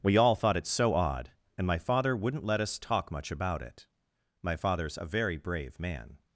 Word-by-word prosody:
We 100 +1 +6
all 120 +1 +9
thought 105 -2 +3
it 85 - -4
so - - +3
odd: 65 -1 0 0.3
and 90 - 0
my 85 -2 +2
father 125 +9 +2
wouldn't 125 +8 -2
let 105 0 +1
us 105 -2 -1
talk - - -1
much - - -6
about 90 -3 -3
it. - - -14 0.6
My 85 -1 -1
father's 85 -3 -1
a - - -7
very 105 -1 0
brave 75 -3 -6
man." 85 -6 -7
90 Hz, 210 wpm, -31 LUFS, 80-110 Hz, 0.6 s, all